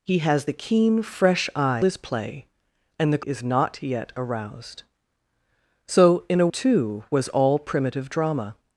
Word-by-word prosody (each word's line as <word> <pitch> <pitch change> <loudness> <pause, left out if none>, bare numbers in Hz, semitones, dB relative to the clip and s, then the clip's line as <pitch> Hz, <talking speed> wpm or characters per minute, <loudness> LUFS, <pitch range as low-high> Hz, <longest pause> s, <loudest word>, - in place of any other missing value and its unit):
He 185 -2 0
has 150 -3 +1
the 145 - -4
keen, 225 0 +2
fresh 185 -4 +1
eye 135 +1 0
is 190 0 +2
play, 115 -5 -8 0.5
and 155 -2 +2
the 150 - -1
is 140 -4 -7
not 125 +2 -1
yet 125 -4 -6
aroused. 120 -2 -8 1.0
So 175 -1 +6
in 180 0 +2
a 175 - +5
too, 130 - 0
was 135 -3 +1
all 135 +2 +2
primitive 135 -3 -4
drama. 145 -10 -3
145 Hz, 150 wpm, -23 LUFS, 125-180 Hz, 1.0 s, So